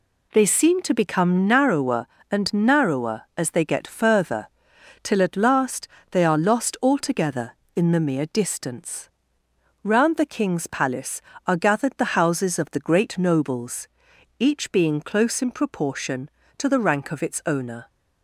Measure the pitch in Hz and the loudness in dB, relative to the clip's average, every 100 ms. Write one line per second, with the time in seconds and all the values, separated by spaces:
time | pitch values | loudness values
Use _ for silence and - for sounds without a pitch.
0 | _ _ _ 220 208 - 311 359 - 254 | _ _ _ 2 4 4 4 2 0 -2
1 | 202 - 180 180 196 254 277 160 127 117 | 0 0 2 2 4 2 4 2 0 -2
2 | - _ _ 202 190 208 220 294 220 135 | -4 _ _ -4 -2 0 2 4 2 0
3 | 117 110 - - 160 175 160 139 - - | -4 -6 -10 -6 -2 -2 0 -2 -4 0
4 | 226 214 170 110 - _ _ _ - - | 2 2 0 -6 -8 _ _ _ -20 -14
5 | - 202 185 190 226 269 254 - - - | -2 0 2 2 2 2 0 -8 -14 -20
6 | _ 185 170 156 175 233 - - 254 277 | _ 2 2 2 2 0 -2 -2 0 0
7 | - 240 156 131 117 _ _ - 170 170 | -2 -4 -4 -4 -8 _ _ 0 2 2
8 | 151 135 147 220 185 - 139 123 - - | 0 -2 -2 -2 -2 -6 -10 -12 -14 -14
9 | - _ _ _ _ _ _ _ 202 226 | -16 _ _ _ _ _ _ _ 2 4
10 | 311 320 302 - 202 170 - - 135 127 | 4 2 -2 0 0 0 -4 -4 -2 -2
11 | - - _ - - 175 208 214 269 - | -8 -12 _ -8 -2 2 2 2 -2 -2
12 | 233 196 170 170 190 170 151 147 - 170 | -2 2 2 0 -2 -4 -4 -6 2 2
13 | 226 - 180 165 139 123 120 - - _ | 2 -2 2 2 0 -6 -8 -12 -14 _
14 | _ _ _ _ 262 294 - 196 160 151 | _ _ _ _ -2 -2 -2 2 2 0
15 | - 202 233 - 247 - - - 143 - | -2 0 0 -2 -6 -4 -6 -2 -4 -4
16 | - 127 139 _ _ - 269 262 196 143 | -8 -8 -10 _ _ -6 -2 0 2 0
17 | - 151 165 - - 143 120 117 - _ | -4 -6 -6 -6 -4 -4 -6 -12 -16 _
18 | _ _ | _ _